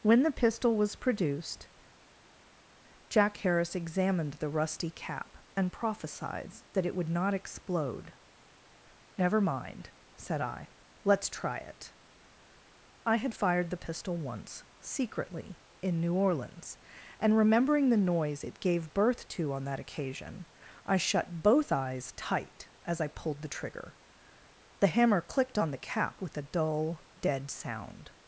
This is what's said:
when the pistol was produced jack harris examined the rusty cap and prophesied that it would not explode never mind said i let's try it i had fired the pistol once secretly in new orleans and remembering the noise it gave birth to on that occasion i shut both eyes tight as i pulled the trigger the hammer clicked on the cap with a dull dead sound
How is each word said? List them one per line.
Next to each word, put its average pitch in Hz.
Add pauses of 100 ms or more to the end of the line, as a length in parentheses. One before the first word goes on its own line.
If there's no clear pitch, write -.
when 233
the 311
pistol 233
was 208
produced 170 (1400)
jack 208
harris 175
examined 170
the 156
rusty 160
cap - (180)
and 185
prophesied - (220)
that 180
it -
would 165
not 180
explode 165 (1040)
never 190
mind 156 (240)
said -
i 127 (340)
let's 196
try 123
it - (1120)
i 226
had 226
fired 180
the 175
pistol 170
once 120 (180)
secretly - (240)
in 170
new 170
orleans 180 (440)
and 220
remembering 254
the 208
noise 151
it -
gave 170
birth 233
to 147
on 135
that 139
occasion - (400)
i 190
shut 170
both 277
eyes 131
tight - (160)
as 170
i 151
pulled 147
the -
trigger - (840)
the 180
hammer 220
clicked -
on 160
the 131
cap -
with 175
a 143
dull 156 (180)
dead 139
sound - (180)